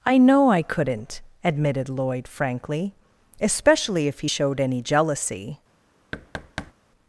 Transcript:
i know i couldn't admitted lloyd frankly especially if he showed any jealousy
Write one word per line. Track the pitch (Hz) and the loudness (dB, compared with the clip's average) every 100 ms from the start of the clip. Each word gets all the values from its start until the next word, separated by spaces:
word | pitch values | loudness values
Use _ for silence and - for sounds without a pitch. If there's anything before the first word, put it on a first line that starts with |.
i | - 262 | 4 6
know | 254 277 277 | 6 6 6
i | 180 | 2
couldn't | 156 - 135 113 - - - _ | 0 -2 -2 -4 -8 -16 -18 _
admitted | 175 147 147 135 131 | -2 0 -2 -2 -4
lloyd | 135 131 127 - | -4 -4 -4 -10
frankly | - 139 123 - 147 196 _ _ _ _ - | -6 -4 -4 -6 -6 -6 _ _ _ _ -4
especially | 208 - - 311 - 180 143 | -2 2 2 2 0 -2 -2
if | - | -2
he | 151 | -6
showed | - 139 139 | -2 -2 0
any | 131 127 | -2 -4
jealousy | 117 147 160 139 - 92 107 147 _ _ _ _ _ - - - - - - _ _ _ | 0 0 0 -2 -6 -8 -12 -14 _ _ _ _ _ -16 -14 -18 -14 -16 -16 _ _ _